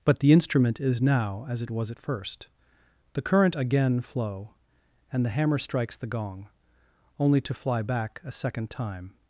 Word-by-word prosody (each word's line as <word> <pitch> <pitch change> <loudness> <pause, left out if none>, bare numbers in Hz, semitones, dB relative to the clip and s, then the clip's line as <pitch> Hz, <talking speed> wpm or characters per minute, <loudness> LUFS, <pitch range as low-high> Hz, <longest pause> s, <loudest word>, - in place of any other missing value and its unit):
But 145 -2 +4
the 140 +2 +8
instrument 140 -9 +5
is 130 -3 0
now 120 -5 +1
as 120 -1 -4
it 120 - -6
was 115 0 -4
at 115 - -11
first, 105 -10 -6 0.7
the - - -3
current 190 -3 +4
again 130 -2 +2
flow, 105 -5 -6 0.6
and 125 -1 0
the - - -1
hammer 150 +5 +1
strikes 125 -3 -3
the 125 - -9
gong, 105 -4 -7 0.7
only 145 -1 +4
to 135 - -6
fly 120 -2 -2
back 110 -1 -4
a 130 - -10
second 115 -4 -4
time. 95 -6 -8
125 Hz, 175 wpm, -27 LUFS, 110-140 Hz, 0.7 s, the